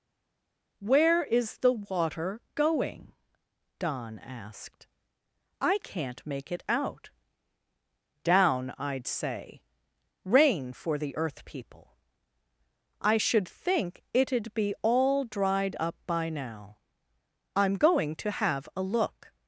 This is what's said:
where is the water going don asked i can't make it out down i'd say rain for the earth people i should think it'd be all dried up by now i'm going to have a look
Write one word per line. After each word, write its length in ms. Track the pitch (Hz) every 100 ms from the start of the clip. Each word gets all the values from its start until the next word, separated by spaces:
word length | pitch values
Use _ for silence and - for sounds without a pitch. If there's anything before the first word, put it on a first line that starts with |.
| _ _ _ _ _ _ _ _
where 440 | 202 269 320 339
is 340 | 302 240 226 -
the 140 | 247
water 680 | 240 202 185 160 165 170 220 _
going 600 | - 302 311 143 - - _ _ _ _ _ _ _
don 400 | 170 135 117 110
asked 680 | - 127 104 - - _ - _ _ _ _ _ _ _
i 180 | 285 403
can't 480 | - 185 131 127 -
make 260 | 139 -
it 100 | - -
out 420 | 247 285 - - _ _ _ _ _ _ _ _ _ _ _
down 500 | - 185 180 127 127 -
i'd 280 | 143 135 127
say 560 | - 143 110 - - _ _ _ _ _ _
rain 480 | 185 247 302 175 127
for 260 | - 175 151
the 160 | 143 -
earth 300 | 160 -
people 540 | - 139 - - - _ _ _ _ _ _ _ _ _ _ _
i 160 | 208 220
should 300 | - 220 180
think 560 | - - 370 175 - _
it'd 400 | 247 262 247 208
be 200 | - 202 -
all 420 | 220 247 262 277
dried 520 | 247 202 190 196 196 -
up 160 | 165 - -
by 220 | 170 165
now 500 | 156 127 110 104 113 _ _ _ _ _ _ _ -
i'm 200 | 196 190
going 380 | 320 320 151 160
to 140 | 214
have 380 | - 196 139 - -
a 60 |
look 500 | 190 233 208 _ - _